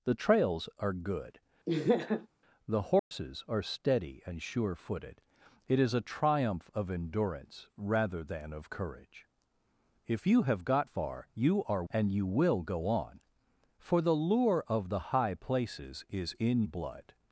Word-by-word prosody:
The 125 - +2
trails 90 - +4
are 100 -1 0
good. 90 +1 -6 1.3
The - - +1
horses 65 - 0
are - - 0
steady 65 -2 -1
and 85 -3 -9
sure 110 -7 -1
footed. - - -9 0.5
It 130 - +4
is 130 -3 +4
a 120 - +3
triumph 125 - +1
of 105 -3 -3
endurance 85 -3 -4
rather 105 -5 0
than 75 +1 -8
of 75 +1 -12
courage. - - -9 0.8
If 115 +7 -2
you 235 +3 +7
have 110 - 0
got - - +3
far, - - -6
you 160 - +3
are 100 -5 -1
and 110 -3 +2
you 100 0 0
will 120 - +3
go 85 +2 -3
on. 115 +1 -1 0.6
For 175 -1 +2
the 165 -1 +4
lure 195 +4 +3
of 110 -5 -1
the 95 -5 -4
high 120 -8 +2
places 100 - -4
is 90 -4 -4
in 115 0 +3
blood. 90 -5 -6
105 Hz, 150 wpm, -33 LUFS, 90-130 Hz, 1.3 s, you